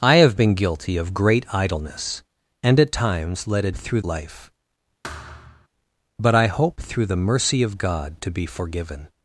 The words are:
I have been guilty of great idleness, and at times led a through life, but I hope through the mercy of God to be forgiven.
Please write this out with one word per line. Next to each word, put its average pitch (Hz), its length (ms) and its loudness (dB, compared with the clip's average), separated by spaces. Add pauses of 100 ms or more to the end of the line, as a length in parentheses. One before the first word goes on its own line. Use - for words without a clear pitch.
I 131 120 6
have 151 200 8
been 107 200 4
guilty 92 420 -2
of 85 160 -4
great 107 400 2
idleness, 90 680 -4 (400)
and 127 160 6
at 151 120 4
times 90 560 -4
led 101 180 0
a 95 100 -2
through - 280 -4
life, 80 460 -8 (1700)
but 113 160 4
I 113 100 6
hope 143 340 -2
through - 260 -4
the 92 160 -2
mercy 123 420 0
of 101 140 -4
God 80 440 -6
to - 80 -6
be 87 160 -4
forgiven. 80 600 -8 (160)